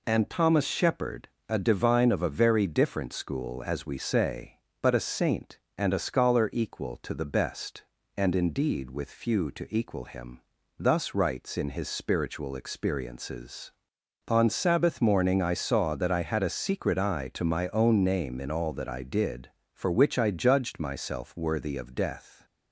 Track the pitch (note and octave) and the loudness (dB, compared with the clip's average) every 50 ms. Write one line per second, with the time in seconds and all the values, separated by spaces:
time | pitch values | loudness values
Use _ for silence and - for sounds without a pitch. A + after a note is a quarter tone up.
0 | _ - F#3 A2 G#2 - - - E3 D#3+ E3 D3+ C#3+ - - - F3+ E3+ D#3+ _ | _ 2 2 2 2 0 0 0 2 4 4 4 2 0 -2 2 2 2 2 _
1 | D2+ A#1 - B1 - _ _ _ _ - A2 G#2+ F2+ A2+ G#2+ F#2 A#2 A#2 A#2+ A#2+ | -8 -8 -8 -10 -12 _ _ _ _ -2 -2 0 2 2 2 4 4 4 4 6
2 | B2 B2 G#2 D#2+ F2 D#2+ C#2+ D#2+ A#2 A#2 A2+ A2 G#2 E2+ D2+ - C#3 - - D#2+ | 6 4 4 2 0 -2 2 4 4 4 6 4 2 2 2 2 2 2 0 -6
3 | C#2+ B1 - - - - D2 C2 B1+ A#1+ B1 B1+ A#1+ E2+ E2+ D#2+ - D#2 C#2 C2 | -6 -6 -8 -10 -6 -6 -6 -4 -4 -6 -6 -6 -4 -4 -4 -4 -4 -6 -8 -6
4 | - - - A#2+ G2 C#2+ A#1+ A#1 A1+ - _ _ _ _ _ _ - C3 A#2+ A2+ | -4 0 0 2 2 0 -2 -6 -10 -14 _ _ _ _ _ _ 0 2 2 2
5 | - - - - F3 D#3+ A2+ C#2+ - _ - _ _ _ _ - G2+ F#2+ F#2+ F2+ | -2 -2 -4 -2 0 0 0 -2 -4 _ -20 _ _ _ _ -2 0 0 0 0
6 | - - - C3+ B2 B2 B2 A#2+ A2+ - - A#2+ A2+ - - - D2 B1+ A#1+ - | -2 0 0 2 2 4 4 2 2 2 0 -2 -2 -2 -4 -8 -8 -8 -8 -10
7 | - - D#2+ C#2+ D#2 D2 - A2 F2 - - - - - _ - _ _ _ _ | -8 -8 -4 -4 -4 0 0 0 0 0 -4 -10 -12 -12 _ -16 _ _ _ _
8 | _ _ _ - G2 F#2 F2+ F#2 F2 F2 D2 - D3+ D#3 G#2 C#2 C2 B1+ B1+ C#2+ | _ _ _ 0 0 2 2 2 0 0 0 0 -2 0 -2 -2 -4 -6 -6 -6
9 | C#2+ - - - - A#2 A2+ G2+ E2 C#2+ - - - - G2+ A2+ A#2 - - C#2+ | -8 -8 -10 -8 -2 0 0 0 0 -2 -4 -8 -10 -4 -2 -4 -4 -2 -8 -10
10 | A#1+ - - B1 B1 B1 B1 - _ _ _ _ _ _ _ - F#2 A#2+ D3+ E3+ | -10 -8 -10 -12 -12 -12 -14 -16 _ _ _ _ _ _ _ 0 2 2 2 2
11 | - - - G2 F2+ D#2 C2 B1+ _ - - - D2+ C#2+ C2+ E2 D2+ - - - | 0 -2 0 2 2 2 2 -4 _ -6 -4 -2 -2 -2 -4 -4 -6 -6 -8 -8
12 | - - G2 E2 D2+ C#2+ - - C#2+ C2+ C2+ C2 - - - - - F#2+ D2+ C#2 | -2 0 0 0 0 -2 -4 -8 -8 -6 -6 -8 -10 -12 -10 -4 -2 -2 -2 -2
13 | B1+ A#1+ A#1+ A1+ - - C2+ A#1+ A#1+ B1 - - - - _ _ _ _ _ _ | -4 -6 -10 -12 -10 -10 -10 -10 -10 -14 -16 -16 -16 -18 _ _ _ _ _ _
14 | _ _ _ _ _ - A#2 A2+ A#2 A2+ - - - F3+ E3+ E3 D#3+ E3+ - - | _ _ _ _ _ 2 4 4 4 4 2 2 2 2 2 4 2 2 2 4
15 | A#2+ A2 G2+ F#2+ F2+ F#2 F#2 F#2+ F2+ F2 F2+ - - - B2 A2 F2+ D#2 D#2 C#2+ | 4 4 6 6 4 4 4 4 2 2 0 -2 0 0 2 2 2 0 0 0
16 | F2+ E2+ F2+ F2 E2+ - A2+ G#2+ G2 E2+ - - - - G3 - - G#2 E2+ F2+ | 0 0 0 0 0 -2 0 0 0 0 -2 -4 -2 -2 -2 0 0 0 0 2
17 | G2 G#2 F2 D2 C2+ C2 _ - F2+ E2 E2 E2+ F2+ F#2 - A2 A2+ A#2 A2+ G2+ | 0 0 -2 -2 -4 -6 _ -2 0 0 2 0 -2 -2 0 2 4 4 4 4
18 | F#2 F#2 F#2+ F#2 D#2 B1+ B1 C2 C2+ C#2 D#2 E2 E2+ D#2+ C#2 C#2 C2 B1 B1+ B1+ | 4 2 2 0 -2 -4 -4 -6 -4 -4 -2 -2 -2 -2 -4 -4 -6 -6 -6 -8
19 | B1+ C2 - G#2 G#2+ D2+ A#1+ B1 - - _ _ _ _ _ _ - F#2+ E2+ G#2 | -8 -4 -2 -2 0 -2 -4 -8 -12 -16 _ _ _ _ _ _ -2 0 4 4
20 | C#3 D3+ - C3 A#2 G#2+ F#2 E2 - B2 C3+ C#3 B2+ - - - D#2 C#2 C#2 C2+ | 2 4 2 0 0 0 0 2 2 4 4 4 0 -6 -6 -6 -6 -6 -4 -8
21 | - - C#2+ B1 A#1+ - - E2+ E2 D#2+ D#2+ D2+ C2+ D2+ C#2 C2 B1 A#1+ B1+ - | -6 -6 -6 -6 -6 -8 -8 -4 -2 0 0 0 -2 -4 -4 -4 -6 -6 -4 -2
22 | F#2+ D#2+ C2+ - - - - - _ _ _ _ _ _ | -2 -2 -4 -8 -14 -20 -20 -20 _ _ _ _ _ _